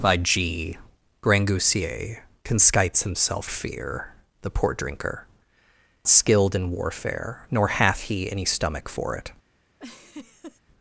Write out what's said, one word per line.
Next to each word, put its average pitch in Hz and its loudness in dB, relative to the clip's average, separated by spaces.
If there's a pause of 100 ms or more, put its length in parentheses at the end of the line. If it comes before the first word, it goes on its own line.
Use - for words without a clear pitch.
By 92 4
G, 85 -2 (460)
Grangousier 101 2 (280)
conskites - 4
himself - -2
fear, - -8 (340)
the - -6
poor - 0
drinker. - -8 (800)
Skilled 98 6
in 92 -2
warfare, - -6
nor 107 2
hath - 2
he 95 -4
any 95 -4
stomach 76 -2
for - -6
it. - -12 (1500)